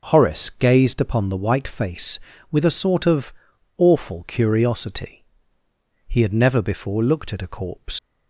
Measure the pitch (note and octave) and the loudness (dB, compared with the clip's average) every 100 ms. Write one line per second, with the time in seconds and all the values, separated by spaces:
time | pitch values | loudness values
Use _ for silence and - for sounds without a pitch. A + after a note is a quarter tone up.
0 | - D#3 G2+ - - - B2 C3 C3 - | 4 4 4 0 -4 0 2 4 4 0
1 | C3 A#2 G2 F#2+ G#2 C3+ - - G2+ F2 | -2 -2 -2 -4 -2 -2 -4 -8 -8 -2
2 | - - - - _ D3+ D#3+ - F#3+ F3+ | -2 -2 -8 -20 _ 0 2 2 2 2
3 | E3+ D#3 - - _ _ _ - F3 E3 | 2 0 -4 -16 _ _ _ 2 4 4
4 | - E2+ - - A2 A2 A#2+ A#2 G#2 - | 0 -12 -8 -2 0 2 0 0 -2 -4
5 | - - _ _ _ _ _ _ _ _ | -12 -18 _ _ _ _ _ _ _ _
6 | - B2 G#2+ A2 B2+ B2 G2 F#2+ G2+ G#2 | -4 -2 0 2 2 2 -2 -6 -4 -2
7 | A#2 D3+ - F#2+ F2+ - F#2 - - - | -2 -2 -4 -10 -10 -10 -10 -10 -6 -6
8 | _ _ | _ _